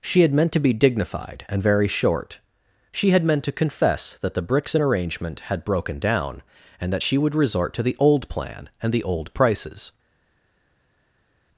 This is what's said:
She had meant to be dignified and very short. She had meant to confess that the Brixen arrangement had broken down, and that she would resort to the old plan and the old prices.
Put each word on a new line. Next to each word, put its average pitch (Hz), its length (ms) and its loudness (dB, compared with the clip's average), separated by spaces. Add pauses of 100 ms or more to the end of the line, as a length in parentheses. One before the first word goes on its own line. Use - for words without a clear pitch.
She - 200 2
had 156 120 6
meant 156 200 2
to 160 60 2
be 139 140 4
dignified 113 720 0
and 98 140 -2
very 104 260 4
short. - 520 -2 (520)
She 196 200 2
had 180 120 4
meant 151 220 0
to 143 60 -2
confess - 720 -2
that 92 120 -2
the - 80 -2
Brixen 139 400 0
arrangement 90 600 -2
had 92 240 -6
broken 87 340 -2
down, 92 420 -2 (400)
and 90 100 -2
that 95 120 -2
she - 180 -2
would 147 160 0
resort 107 400 0
to 120 80 -4
the 123 160 -2
old 147 300 2
plan 65 420 -10 (140)
and 113 100 0
the 117 120 0
old 82 280 -4
prices. - 600 0 (1700)